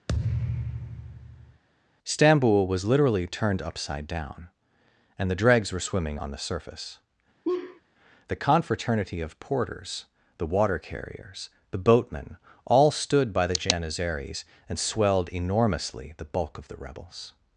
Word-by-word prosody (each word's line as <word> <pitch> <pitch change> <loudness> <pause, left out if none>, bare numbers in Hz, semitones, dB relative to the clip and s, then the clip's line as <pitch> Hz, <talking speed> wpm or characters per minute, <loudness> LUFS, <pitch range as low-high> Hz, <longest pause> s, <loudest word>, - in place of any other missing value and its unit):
Stamboul 125 -11 +5
was 95 +1 -2
literally 120 -7 +3
turned 100 0 -2
upside 75 +1 -7
down, 80 +1 -9 0.7
and 95 -1 -1
the 95 - 0
dregs 115 0 +5
were 90 - -5
swimming 80 -5 -3
on 70 -1 -8
the 70 - -10
surface. - - -8 1.3
The - - -3
confraternity 105 - +1
of 80 -2 -9
porters, - - -5 0.3
the 85 - -4
water 100 +5 +1
carriers, - - -12 0.2
the - - -5
boatmen, 115 +5 +2 0.3
all 150 +2 +7
stood 135 -6 +1
by 90 -1 +2
the 90 - -2
Janizaries 85 -4 -1 0.2
and - - -6
swelled 100 -5 +2
enormously 90 -3 -1
the 80 - -11
bulk 75 - -5
of - - -16
the - - -13
rebels. - - -14
95 Hz, 125 wpm, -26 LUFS, 85-110 Hz, 1.3 s, all